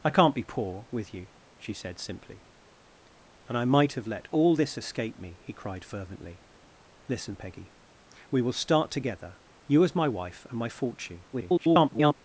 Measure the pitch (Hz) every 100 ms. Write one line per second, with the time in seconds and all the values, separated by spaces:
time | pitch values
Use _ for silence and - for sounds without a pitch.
0 | 151 190 165 135 104 - 98 92 110 120
1 | 104 90 90 - _ _ - 101 90 87
2 | - 90 - - - _ _ _ _ _
3 | _ _ - _ - 120 123 143 143 -
4 | 107 98 - 156 165 156 139 - - -
5 | 113 - 90 87 - - 104 92 - 104
6 | 92 95 85 87 _ - - _ _ -
7 | - 123 - 98 95 95 95 _ _ _
8 | _ - - 135 120 117 - 156 156 143
9 | 123 92 87 - - - - 147 180 175
10 | 151 98 90 - - 117 117 - 127 110
11 | - 85 - 131 87 180 165 165 151 -
12 | 147 -